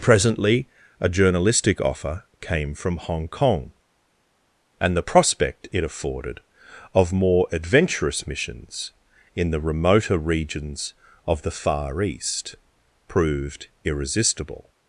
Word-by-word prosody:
Presently 110 Hz, +3 st, +5 dB, 0.3 s
a 90 Hz, -, +1 dB
journalistic 95 Hz, +4 st, +4 dB
offer 65 Hz, -, -3 dB, 0.2 s
came 75 Hz, -3 st, -3 dB
from 85 Hz, +3 st, -4 dB
Hong 80 Hz, 0 st, -6 dB
Kong, -, -, 0 dB, 1.1 s
and 90 Hz, 0 st, +1 dB
the 85 Hz, -, +1 dB
prospect 180 Hz, -, +3 dB
it -, -, 0 dB
afforded 65 Hz, -, -7 dB, 0.5 s
of 95 Hz, -1 st, +4 dB
more 95 Hz, -1 st, +3 dB
adventurous 85 Hz, 0 st, +2 dB
missions -, -, -7 dB, 0.4 s
in 85 Hz, -1 st, 0 dB
the 80 Hz, -1 st, -1 dB
remoter 90 Hz, +6 st, +3 dB
regions 75 Hz, -2 st, -4 dB, 0.3 s
of -, -, -1 dB
the -, -, -4 dB
Far 75 Hz, +5 st, -3 dB
East 100 Hz, -7 st, -3 dB, 0.5 s
proved 70 Hz, -3 st, -1 dB, 0.2 s
irresistible. 70 Hz, -2 st, -1 dB
85 Hz, 110 wpm, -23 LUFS, 75-95 Hz, 1.1 s, Presently